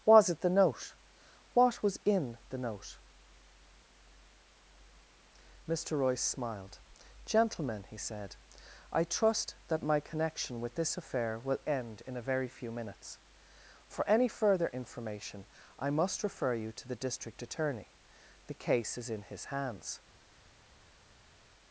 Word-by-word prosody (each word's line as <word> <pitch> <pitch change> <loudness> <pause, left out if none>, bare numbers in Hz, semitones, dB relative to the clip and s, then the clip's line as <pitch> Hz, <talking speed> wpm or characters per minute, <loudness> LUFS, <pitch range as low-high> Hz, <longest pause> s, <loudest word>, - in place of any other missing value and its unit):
Was 220 -3 +11
it 170 -3 -1
the 180 - +4
note? 190 +1 +4 0.6
What 245 -3 +6
was 200 -2 +2
in 160 - +2
the 130 - -5
note? 115 -6 -6 2.7
Mister 160 -1 -1
Royce 130 -2 +2
smiled. 110 -7 -2 0.5
"Gentlemen," 155 - +2
he 110 - -15
said, 105 -2 -6 0.6
"I 165 - +4
trust 220 +6 +2
that 160 -1 0
my 150 0 +4
connection 155 -5 -3
with 120 0 -5
this 165 +2 +1
affair 120 -9 -2
will 135 +3 -1
end 120 -8 -2
in 130 - -7
a 125 0 -7
very 130 -1 +1
few 120 -2 -9
minutes. 115 -4 -9 0.7
For - - -3
any 235 +4 +6
further 195 -6 +3
information, 110 -5 -8 0.3
I 140 - -2
must 165 +9 +1
refer 160 -11 0
you 110 -1 -4
to 110 - -12
the 125 -3 -6
district 120 -3 -5
attorney 130 - -3 0.5
the - - -8
case 120 -1 +1
is 120 0 -6
in 110 -2 -5
his - - -10
hands." 135 -7 -4
130 Hz, 135 wpm, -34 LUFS, 115-165 Hz, 2.7 s, Was